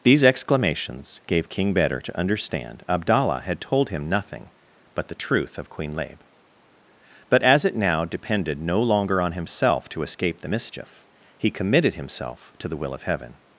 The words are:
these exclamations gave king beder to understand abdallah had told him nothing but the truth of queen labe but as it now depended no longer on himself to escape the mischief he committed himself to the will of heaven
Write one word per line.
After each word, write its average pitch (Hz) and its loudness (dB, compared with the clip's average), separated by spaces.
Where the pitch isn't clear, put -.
these 143 8
exclamations 113 2
gave 85 0
king 98 -2
beder 69 2
to - -10
understand 87 -4
abdallah 90 0
had 87 -4
told 135 0
him 78 -6
nothing 92 -4
but - -4
the 85 -8
truth - -4
of 78 -12
queen 76 -8
labe 76 -8
but - 4
as 139 6
it 190 0
now 85 2
depended 85 -4
no 85 0
longer 101 2
on 87 0
himself 87 0
to - -8
escape 82 -4
the 82 -8
mischief - -8
he 107 0
committed 110 2
himself 67 -10
to - -8
the 78 -4
will 71 -4
of 67 -12
heaven 65 -4